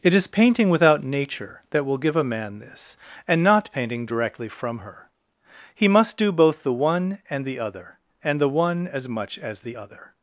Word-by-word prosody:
It 180 0 +5
is 195 -2 +5
painting 230 0 +4
without 160 -3 +5
nature 140 +1 -6
that 150 -2 0
will 135 0 -2
give 155 +3 -1
a 160 - +3
man 110 -5 -6
this, 105 - -14 0.3
and 165 -1 +3
not 210 +2 +4
painting 120 -2 -5
directly 115 0 -4
from 115 +2 -8
her. 105 -2 -19 0.7
He 210 - +4
must 210 +1 +4
do 210 -2 +2
both 160 -3 +3
the 135 - -1
one 175 +9 -1
and 135 -1 -5
the 130 -2 -7
other, 105 -4 -10 0.2
and 145 0 -1
the 145 - +3
one 175 +4 -1
as 135 -5 -7
much 110 -5 -7
as 110 -3 -10
the 115 0 -11
other. - - -17
145 Hz, 200 wpm, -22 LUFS, 120-175 Hz, 0.7 s, It